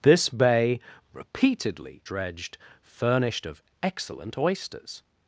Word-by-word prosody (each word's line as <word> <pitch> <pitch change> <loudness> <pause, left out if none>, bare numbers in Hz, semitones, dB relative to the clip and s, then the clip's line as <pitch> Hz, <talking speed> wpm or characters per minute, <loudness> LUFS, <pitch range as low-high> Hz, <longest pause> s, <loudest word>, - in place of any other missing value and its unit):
This 155 +2 +8
bay, 120 -1 +4 0.3
repeatedly 240 - -1
dredged, 90 -3 -7 0.3
furnished 120 -2 0
of - - -11 0.2
excellent 110 +5 -5
oysters. 190 - -3
125 Hz, 90 wpm, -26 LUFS, 110-155 Hz, 0.3 s, This